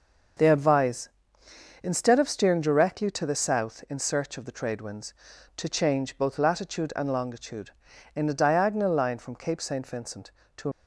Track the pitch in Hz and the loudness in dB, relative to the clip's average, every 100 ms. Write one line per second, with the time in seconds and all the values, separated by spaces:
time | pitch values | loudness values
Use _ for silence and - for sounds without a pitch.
0 | _ _ _ - 156 147 151 143 131 120 | _ _ _ 2 4 6 6 4 2 -2
1 | - _ _ _ - - - - 180 170 | -14 _ _ _ -20 -20 -20 -10 -6 0
2 | - 247 285 - 196 170 151 147 185 - | 4 4 4 2 4 4 4 4 4 2
3 | 208 - 147 143 - 127 110 - - 139 | -4 -4 -4 -4 0 0 -2 -8 -10 -6
4 | - 147 139 - 117 - 123 110 110 104 | -2 -2 -4 -10 -12 -6 -4 -4 -8 -12
5 | - _ - - - - 160 - 160 135 | -14 _ -20 -20 -20 -10 -6 0 0 0
6 | 131 - 139 143 151 175 185 - 156 - | -4 -2 -4 2 0 0 -6 -6 -6 -4
7 | 143 127 127 117 - 113 98 _ _ - | -4 -4 -4 -10 -14 -12 -14 _ _ -20
8 | - - 151 143 147 165 202 208 196 156 | -12 -4 -4 2 4 4 2 0 0 2
9 | 123 120 - 123 - 165 - 135 127 120 | 0 -4 -10 -10 -6 -6 -6 -8 -6 -10
10 | 113 101 - _ _ - 147 - | -10 -14 -18 _ _ -10 -10 -8